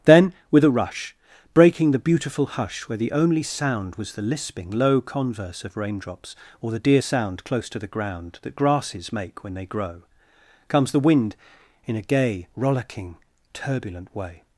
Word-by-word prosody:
Then 170 +3 +10 0.2
with 150 0 +7
a 155 - +8
rush, 120 -7 -3 0.4
Breaking 165 -2 +7
the 135 - +2
beautiful 150 -4 0
hush - - -7
Where 115 - -5
the 115 +2 -3
only 160 +1 +2
sound 125 - -3
was 105 -2 -9
the 105 - -9
lisping, 105 - -5
low 130 +4 +3
Converse 115 -9 -6
of 100 +1 -12
raindrops, 100 -4 -8 0.3
or 115 - -5
the 115 - -4
dear 140 +1 +5
sound 105 -9 -3
Close 120 -4 -4
to - - -7
the 105 - -9
ground, 90 -5 -8
That - - -11
grasses 140 -11 0
make 100 -5 -8
when 100 -2 -10
they 95 0 -10
grow, 90 -4 -7 0.7
Comes 145 -5 +2
the 145 - +2
wind 135 - +3 0.5
in 115 - -3
a 110 - -6
gay, 120 -8 0
Rollicking, 115 -8 -3 0.4
turbulent 105 -10 -7
way. 90 -5 -11
115 Hz, 175 wpm, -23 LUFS, 100-140 Hz, 0.7 s, Then